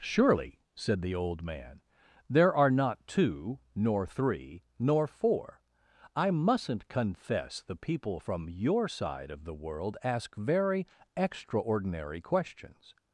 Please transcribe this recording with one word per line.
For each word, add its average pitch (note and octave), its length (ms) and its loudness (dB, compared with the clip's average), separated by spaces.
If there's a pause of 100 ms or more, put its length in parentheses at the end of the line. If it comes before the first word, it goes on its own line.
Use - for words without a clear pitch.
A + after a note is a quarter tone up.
"Surely," F#3+ 560 4 (160)
said G2+ 260 0
the F#2 120 -2
old F2 300 -2
man, D2 380 -8 (480)
"there D#3+ 260 6
are C#3+ 160 6
not B2+ 360 0
two, F#2 520 0 (160)
nor G2+ 320 2
three, F2 580 -4 (160)
nor D3+ 280 2
four. - 540 -2 (540)
I F3+ 160 2
mustn't E3 580 0
confess G2+ 720 -2
the F#2 140 -10
people G#2 440 -4
from E2+ 340 -6
your D#3 380 0
side C#2+ 440 -6
of D2+ 140 -12
the E2 100 -8
world D#2 480 -6
ask B2 320 -4
very F#3 500 0 (300)
extraordinary F#2+ 1040 -2
questions." - 760 -4 (180)